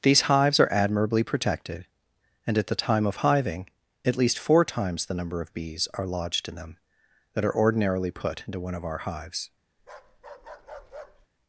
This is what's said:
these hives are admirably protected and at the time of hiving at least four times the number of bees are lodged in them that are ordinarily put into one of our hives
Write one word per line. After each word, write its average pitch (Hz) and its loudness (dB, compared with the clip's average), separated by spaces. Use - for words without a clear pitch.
these 139 6
hives 143 4
are - 4
admirably 104 2
protected 87 -4
and 107 2
at 104 0
the 110 -2
time 107 2
of 101 0
hiving 117 0
at 127 2
least 123 2
four 165 6
times 92 -4
the - -6
number 87 -4
of 82 -8
bees 82 -6
are 95 -4
lodged 87 -4
in - -10
them 82 -12
that 104 0
are 104 0
ordinarily 104 2
put - -6
into 95 -6
one 90 -6
of 85 -8
our 78 -6
hives 82 -10